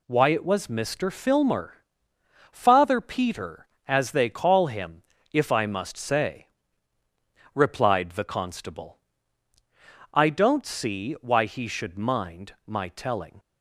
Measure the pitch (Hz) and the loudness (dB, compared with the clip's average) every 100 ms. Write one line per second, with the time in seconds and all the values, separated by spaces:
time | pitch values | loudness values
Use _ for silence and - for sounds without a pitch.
0 | - 120 135 165 165 202 - 113 110 - | 0 2 4 2 0 -2 -2 -6 -6 -6
1 | 190 - 254 285 277 113 85 - _ _ | -6 -4 0 2 2 -2 -6 -18 _ _
2 | _ _ _ _ _ - 247 262 285 247 | _ _ _ _ _ 2 6 8 6 2
3 | - - 247 147 90 80 _ _ - 135 | -2 -2 -2 -2 -10 -12 _ _ 0 0
4 | 127 147 120 - 170 190 165 107 87 82 | 2 0 0 0 2 4 2 -4 -10 -14
5 | _ _ _ 151 147 113 107 98 87 - | _ _ _ -2 2 0 0 -4 -8 -12
6 | - 143 120 69 _ _ _ _ _ _ | -4 -2 -2 -6 _ _ _ _ _ _
7 | _ _ _ _ _ 135 143 - 107 95 | _ _ _ _ _ 0 0 4 4 4
8 | 87 85 101 104 90 - 95 80 82 _ | 0 -6 -6 -6 -6 -8 -12 -12 -16 _
9 | _ _ _ _ _ _ _ _ - - | _ _ _ _ _ _ _ _ -20 -20
10 | - - 156 147 214 294 - - 117 98 | -2 2 2 4 2 2 -4 -8 -6 -6
11 | 107 156 123 117 110 - 113 - 104 90 | -8 -10 0 0 0 -6 -8 -8 -8 -6
12 | 113 127 90 85 98 - - 107 92 - | -2 -2 -4 -12 -18 -20 -10 -8 -8 -10
13 | 131 113 80 98 _ _ | -8 -6 -8 -18 _ _